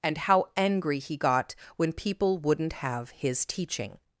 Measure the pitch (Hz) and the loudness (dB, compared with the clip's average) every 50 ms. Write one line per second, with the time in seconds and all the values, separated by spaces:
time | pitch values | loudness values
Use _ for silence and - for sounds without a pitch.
0 | - - 151 151 - - 196 190 - - _ 196 190 196 196 190 165 156 143 139 | 0 -2 -2 -2 4 4 4 4 4 0 _ 0 2 2 2 2 2 0 -2 -2
1 | 135 - 156 143 - 135 127 127 127 - - - - - - - 165 160 160 - | -2 -6 -4 0 2 2 2 2 0 -2 -12 -18 -18 -18 -2 0 0 0 0 -2
2 | - 202 196 _ 202 190 190 175 147 147 151 151 160 160 - - - 131 123 120 | -4 -4 -2 _ 2 2 2 2 2 0 2 2 0 -4 -4 -6 -6 -4 -4 -6
3 | 120 - - - - 135 127 - - - - - 175 - - - 107 98 95 - | -8 -10 -10 -2 -2 -2 0 -2 -4 -4 -4 -6 -6 -4 -6 -6 -6 -10 -12 -20
4 | _ _ _ _ | _ _ _ _